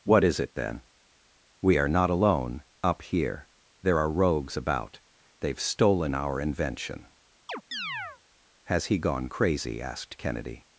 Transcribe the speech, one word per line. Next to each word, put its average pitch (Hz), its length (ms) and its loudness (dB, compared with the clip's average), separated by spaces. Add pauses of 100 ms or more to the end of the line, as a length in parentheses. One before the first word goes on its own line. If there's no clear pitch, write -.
"What 101 200 8
is 85 160 4
it, - 160 -4
then?" 57 260 -6 (800)
"We 92 160 6
are 71 120 4
not 87 200 4
alone, 80 540 2 (180)
up 87 220 0
here! 69 440 -4 (360)
There 90 160 2
are 78 100 2
rogues 78 480 0
about! 65 420 -4 (420)
They've 71 180 -4
stolen 90 560 2
our 69 240 -2
invention!" 71 680 -4 (1600)
"Has 87 200 -2
he 104 120 0
gone 69 300 -4
crazy?" 67 540 -2
asked - 360 -12
Kennedy. 57 500 -8 (120)